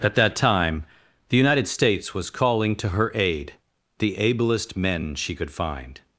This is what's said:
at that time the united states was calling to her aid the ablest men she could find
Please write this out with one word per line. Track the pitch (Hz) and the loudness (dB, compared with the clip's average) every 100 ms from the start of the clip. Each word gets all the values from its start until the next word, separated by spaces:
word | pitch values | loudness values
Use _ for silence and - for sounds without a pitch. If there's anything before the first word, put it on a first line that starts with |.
at | 107 | 2
that | 127 107 | 4 2
time | - 127 98 82 78 - _ _ _ _ | 4 2 4 2 -2 -8 _ _ _ _
the | 123 | 2
united | 135 143 - | 4 2 -2
states | - 123 95 - | 2 2 2 -4
was | 95 87 | -8 -8
calling | - 127 113 107 104 | 0 2 2 0 -2
to | 104 | -2
her | 92 113 | 0 0
aid | 113 92 78 69 - _ _ _ _ | 0 0 0 -8 -16 _ _ _ _
the | 107 98 | -2 0
ablest | 107 117 117 113 - 98 | 0 2 0 0 -4 -2
men | 92 87 78 | -2 -2 -4
she | 73 - 85 | -6 -8 -6
could | 80 | -8
find | - 82 69 64 67 _ | -4 -6 -6 -12 -18 _